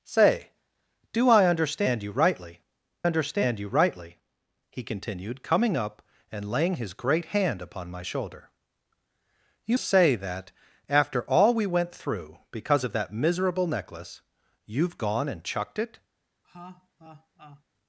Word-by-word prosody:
"Say, - - +4 0.6
do 245 +2 +4
I 215 -5 +9
understand 160 - +1
you 100 0 -7
rightly 85 -3 0 0.4
understand 155 - 0
you 100 0 -6
rightly?" 85 -3 0 0.5
he 125 - -9
continued, 105 +3 -7
coming 190 +4 +2
up 105 -4 -4 0.3
and 105 -1 -7
laying 165 - +1
his 105 -8 -7
great 160 - -1
hand 175 - +1
upon 90 0 -10
my 90 0 -10
shoulder. - - -7 1.1
"You 245 +4 +1
say 185 - +5
that, 95 -3 -7 0.4
after 140 -3 +2
all 205 +7 +5
we 225 -3 0
went 175 -2 0
through 85 - -7
because 130 +4 +1
of 125 - -3
that 105 -2 -3
miserable 175 - 0
necklace, 115 - -7 0.4
you've 160 +11 -2
gone 115 +6 -1
and 90 - -7
chucked 105 - -4
it? 225 +1 -5
125 Hz, 130 wpm, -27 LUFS, -, 1.1 s, I